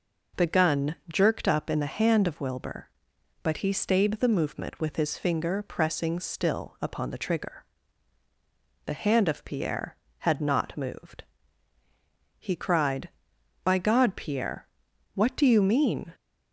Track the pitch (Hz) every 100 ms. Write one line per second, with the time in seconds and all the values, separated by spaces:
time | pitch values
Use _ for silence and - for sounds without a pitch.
0 | _ _ _ - 170 185 180 143 143 -
1 | - - 208 220 - 151 - 156 147 -
2 | 220 220 180 - 135 127 143 - - _
3 | _ _ _ _ 160 156 196 202 - 190
4 | 202 214 247 202 151 - 147 - 156 -
5 | 151 - - 165 165 196 208 - 160 -
6 | 165 170 - - 170 95 85 _ 151 -
7 | 123 123 - 165 - - _ _ _ _
8 | _ _ _ _ _ _ _ _ - 143
9 | 202 233 175 147 - 139 - - - -
10 | _ _ - 147 147 135 - - 131 -
11 | - - - _ _ _ _ _ _ _
12 | _ _ _ _ - 180 - 170 147 135
13 | 175 _ _ _ _ _ - 185 196 233
14 | 247 - - 139 98 - - _ _ _
15 | _ - 233 - 269 226 190 247 285 135
16 | 165 - _ _ _